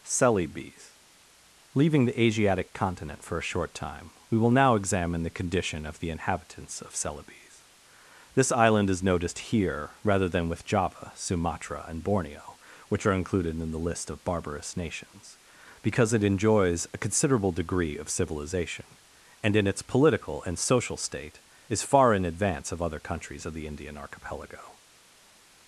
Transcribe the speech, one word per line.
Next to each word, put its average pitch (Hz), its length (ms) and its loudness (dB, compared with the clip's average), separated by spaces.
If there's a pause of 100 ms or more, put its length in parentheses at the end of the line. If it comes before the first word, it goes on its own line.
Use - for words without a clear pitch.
CELEBES. 90 920 0 (800)
Leaving 147 300 4
the 117 160 0
Asiatic 104 520 2
Continent 87 500 -4
for 87 140 -6
a 78 60 -4
short - 320 -4
time, 73 360 -12 (200)
we 117 60 2
will 113 120 4
now 131 240 6
examine 87 480 0
the 82 80 -2
condition 85 560 -4
of 78 140 -12
the 85 100 -6
inhabitants 82 720 -8
of - 140 -16
Celebes. - 720 -10 (680)
This 131 180 4
island 110 380 6
is 92 140 0
noticed 90 360 2
here 76 640 -2
rather 98 240 2
than 85 220 0
with 85 160 -6
Java, - 480 -2
Sumatra, 82 720 -4
and 80 160 -8
Borneo, 85 560 -4 (300)
which - 160 -2
are 101 80 4
included 85 480 0
in 80 100 -4
the 80 80 -6
list 82 300 -4
of 78 140 -10
barbarous 85 520 -6
nations, - 600 -10 (460)
because 113 300 2
it 110 100 4
enjoys 98 720 4
a - 60 -10
considerable 110 500 2
degree 85 440 -2
of 76 140 -10
civilization, 80 760 -4 (580)
and 104 120 2
in 104 120 4
its - 160 -2
political 120 600 2
and 85 140 -4
social - 400 0
state - 440 -10 (280)
is 110 140 -2
far 127 320 6
in 95 100 2
advance 85 460 -2
of 85 100 -6
other 78 180 -4
countries - 460 -8
of 80 80 -6
the 78 140 -8
Indian 73 320 -12
Archipelago. - 840 -14 (880)